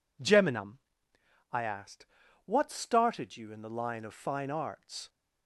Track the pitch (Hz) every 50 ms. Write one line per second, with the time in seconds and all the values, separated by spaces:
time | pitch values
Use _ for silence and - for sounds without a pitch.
0 | _ _ _ - 131 - 208 208 196 156 123 107 98 101 110 - _ _ _ _
1 | _ _ _ _ _ _ _ _ _ _ - 120 117 110 101 98 101 - - _
2 | - _ _ _ _ _ _ _ _ - 202 277 294 - - - - - - 233
3 | 226 233 - - 131 92 - 127 110 107 107 110 107 110 113 117 117 120 117 113
4 | 110 107 - - - 156 139 139 139 135 143 160 143 113 98 _ _ - - -
5 | - - _ _ _ _ _ _ _